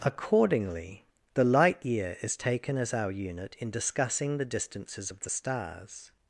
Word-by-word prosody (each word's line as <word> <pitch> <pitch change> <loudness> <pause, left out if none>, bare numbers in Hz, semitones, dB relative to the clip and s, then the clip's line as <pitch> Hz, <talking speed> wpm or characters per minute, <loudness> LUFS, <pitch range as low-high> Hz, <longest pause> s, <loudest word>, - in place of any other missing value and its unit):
Accordingly 100 - +1 0.3
the 130 - +6
"light 140 +8 +6
year" 105 -8 -2
is 110 - -1
taken 125 +2 -2
as 125 -3 -1
our 110 -6 -1
unit 95 -1 -8
in 120 - -6
discussing 135 +5 0
the 140 - -1
distances 100 -5 -6
of 95 +1 -16
the - - -4
stars. 130 -3 -5
120 Hz, 155 wpm, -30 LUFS, 100-130 Hz, 0.3 s, the